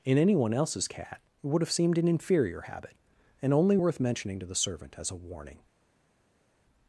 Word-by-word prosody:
In 130 0 +3
anyone 150 - +4
else's 155 +6 -1
cat - - -13 0.2
it - - -9
would 160 +5 +1
have 165 -1 -2
seemed 170 -1 +2
an 170 0 +3
inferior 165 - +1
habit - - -14 0.5
and 135 +1 +1
only 190 +7 +5
worth 175 -5 +1
mentioning 115 -6 -3
to 90 - -11
the 95 - -12
servant 70 -5 -3
as - - -4
a 95 - -11
warning. 85 -5 -16
140 Hz, 185 wpm, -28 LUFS, -, 0.5 s, only